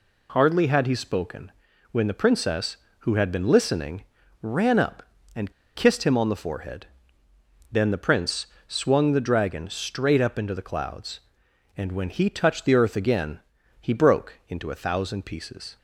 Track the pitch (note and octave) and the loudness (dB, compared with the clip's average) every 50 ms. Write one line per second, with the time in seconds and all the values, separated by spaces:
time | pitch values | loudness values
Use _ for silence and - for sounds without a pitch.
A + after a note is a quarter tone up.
0 | _ _ _ _ _ - - C3 C#3 D#3 E3+ F3+ E3+ C3 C#3+ C#3+ B2+ B2+ B2+ A#2 | _ _ _ _ _ -2 2 4 4 4 4 2 2 2 2 2 2 0 -2 -2
1 | - - - F#2 E2+ - - G2+ - F#2+ _ _ _ _ _ _ _ _ - A#2 | -4 -4 -4 -4 -4 -4 -10 -16 -16 -18 _ _ _ _ _ _ _ _ 0 0
2 | G#2+ G#2 G2 - - A#3 B3+ - - G2 E2 E2 - - - _ _ _ _ _ | 0 0 0 2 2 2 2 2 0 -2 -2 -2 -6 -8 -12 _ _ _ _ _
3 | - B2+ G#2+ G#2 G2+ F#2 F2 F#2 F2+ G#2 F3 A#3+ - - A2+ E2+ C#2+ C#2+ E2+ G2+ | -2 0 2 2 2 0 0 -2 2 4 4 4 4 2 -4 -4 -4 -8 -10 -12
4 | - _ _ _ _ _ _ _ - A2 A2+ D#3+ A3 B3 B3 G#3+ B2+ - - - | -16 _ _ _ _ _ _ _ -10 -6 -2 0 0 2 2 2 0 0 -4 -14
5 | - _ _ _ _ - - A#2 G2+ G2 _ _ _ _ _ - - A#3+ A3+ - | -20 _ _ _ _ -14 -8 -8 -8 -8 _ _ _ _ _ 2 2 2 2 4
6 | - D3+ C3 A#2+ A2+ A2 G#2 - - E2 D2 - - B1+ B1+ - - _ _ _ | 0 0 2 2 2 0 -2 -2 -4 -8 -8 -8 -10 -12 -14 -14 -16 _ _ _
7 | _ _ _ _ _ _ _ _ _ _ _ _ _ _ - A2 G#2+ G#2+ G2+ F#2 | _ _ _ _ _ _ _ _ _ _ _ _ _ _ 0 2 2 2 0 0
8 | - - D3+ G2+ F2 - - - - _ _ _ _ _ - - - C3 C3+ C#3+ | 2 2 2 2 0 -4 -6 -8 -10 _ _ _ _ _ -10 -6 0 2 2 4
9 | D3+ D3 C#3+ C#3 A#2+ A#2+ A#2+ A2+ G#2 F#2+ F#2 D#2 E2 E2 - - - - - - | 4 2 0 0 0 2 2 2 2 0 -4 -8 -10 -10 -10 -10 -10 -8 -6 -2
10 | C3 C#3 D3 C3+ B2+ A#2 - A2+ G#2+ G2+ F#2+ F#2 - - - D#2+ C2+ C2 - - | 2 2 4 4 2 0 -2 -4 -4 -4 -6 -8 -8 -8 -6 -6 -6 -6 -10 -12
11 | - - - - _ _ _ _ _ _ _ _ _ _ _ - G2 F#2 F2+ F#2+ | -14 -14 -16 -16 _ _ _ _ _ _ _ _ _ _ _ -8 -6 -4 -4 -4
12 | F#2+ F2+ - - F#3 G3+ - - - D#3+ - - - C#3 C3 B2 A#2 G#2+ - G#2 | -6 -4 -2 -2 -2 -2 0 2 0 0 0 2 2 4 4 4 4 2 0 -2
13 | F#2+ A#2+ A#2+ F#2+ D#2 D2+ D2 - _ _ _ _ _ _ _ _ - - - A#2 | 0 0 0 0 -2 -4 -8 -12 _ _ _ _ _ _ _ _ -4 -4 0 4
14 | D3+ C#3+ G#2 - - - - _ _ _ F2+ E2 - D#2 C2+ - - F2+ F2 F#2+ | 6 6 6 4 0 -12 -20 _ _ _ -10 -8 -8 -8 -10 -6 -4 -2 -2 -2
15 | F#2+ F#2 G#2 G2 - - - D#2+ - - - D#2+ - - - _ | -2 -4 -6 -10 -8 -10 -12 -12 -12 -14 -16 -16 -18 -18 -18 _